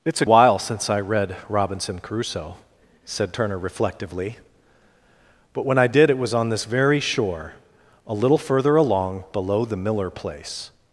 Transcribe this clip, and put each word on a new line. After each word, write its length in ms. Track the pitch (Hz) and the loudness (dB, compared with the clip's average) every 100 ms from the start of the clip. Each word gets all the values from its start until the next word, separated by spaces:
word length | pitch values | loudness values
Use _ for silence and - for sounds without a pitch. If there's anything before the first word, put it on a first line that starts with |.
"It's 180 | 160 - | -4 0
a 40 | |
while 340 | 120 113 123 98 | 6 8 8 4
since 300 | - 107 - | -2 -6 -2
I 80 | 104 | -2
read 380 | 98 107 95 92 - | 0 -2 -2 -6 -4
Robinson 520 | 104 98 95 - 90 | -2 -2 -4 -8 -8
Crusoe," 560 | - 107 120 92 80 92 _ _ _ _ | -8 -6 -6 -8 -10 -16 _ _ _ _
said 280 | - - 98 | -14 -4 -4
Turner 240 | - 107 95 | -2 -4 -2
reflectively. 800 | 90 - 107 - 95 90 98 117 - _ _ _ _ _ _ _ _ _ _ | -6 -2 -2 -2 -10 -8 -8 -10 -20 _ _ _ _ _ _ _ _ _ _
"But 120 | - | -8
when 140 | 131 131 | 0 4
I 80 | 123 | 6
did 240 | 131 151 | 6 6
it 80 | 131 | 4
was 160 | 123 | 0
on 140 | 117 113 | 0 0
this 160 | 110 | -2
very 340 | 107 123 135 147 | -2 0 2 0
shore 560 | - - 104 82 82 - _ _ _ _ - | 0 -2 -2 -4 -12 -18 _ _ _ _ -8
a 60 | |
little 260 | 104 127 151 | 0 4 2
further 360 | - 135 135 | 2 0 4
along 500 | 151 143 95 92 95 92 | 4 4 2 0 -6 -6
below 340 | 104 92 101 | -6 -2 -2
the 120 | 117 101 | -2 -4
Miller 340 | 98 110 92 | -2 -2 -4
place. 600 | - 95 73 - - - _ _ | -6 -10 -10 -14 -14 -16 _ _